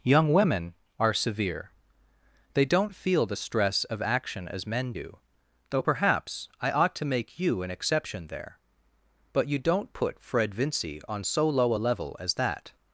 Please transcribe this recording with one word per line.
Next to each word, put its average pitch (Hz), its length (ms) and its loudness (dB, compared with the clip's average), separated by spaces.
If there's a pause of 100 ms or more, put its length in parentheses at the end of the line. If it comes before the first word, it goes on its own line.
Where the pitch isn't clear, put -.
"Young 147 300 6
women 104 400 2 (260)
are 110 140 4
severe: 101 580 -2 (840)
they 139 100 6
don't 190 300 0
feel 170 320 2
the 101 80 -4
stress 101 480 0
of 104 180 -6
action 104 460 -4
as 92 180 -8
men 120 280 -4
do, 82 280 -10 (520)
though 135 120 0
perhaps - 720 -2 (100)
I 127 100 0
ought 165 260 2
to 151 100 -4
make 127 340 -4
you 135 220 0
an 90 80 -4
exception 92 580 -4
there. - 320 -12 (720)
But 139 160 2
you 143 100 0
don't 175 360 0
put - 260 -2
Fred 110 340 0
Vincy 98 540 -4
on 101 160 -6
so 156 240 2
low 123 260 4
a 107 60 2
level 107 400 -2
as 92 160 -4
that?" 113 380 -4 (200)